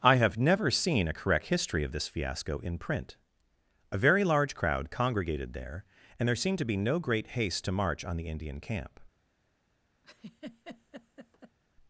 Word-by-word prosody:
I 125 +1 +10
have 115 -4 +4
never 175 - +4
seen 115 - +3
a 75 - -3
correct - - +1
history 175 - 0
of 65 - -5
this - - -3
fiasco - - -5
in 85 -1 -7
print. 65 - -5 0.7
A 100 - -3
very 195 - +7
large 145 -6 +3
crowd 75 -1 -1
congregated 85 - -2
there, 75 +11 -11 0.3
and 120 - 0
there 120 - +3
seemed 190 - 0
to - - -2
be 115 -3 -1
no 110 +11 +1
great 120 -10 -1
haste 105 -8 -1
to - - -2
march 95 -6 -1
on 85 -4 -5
the 85 0 -7
Indian 80 -3 -8
camp. - - -8
100 Hz, 160 wpm, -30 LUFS, 80-130 Hz, 0.7 s, I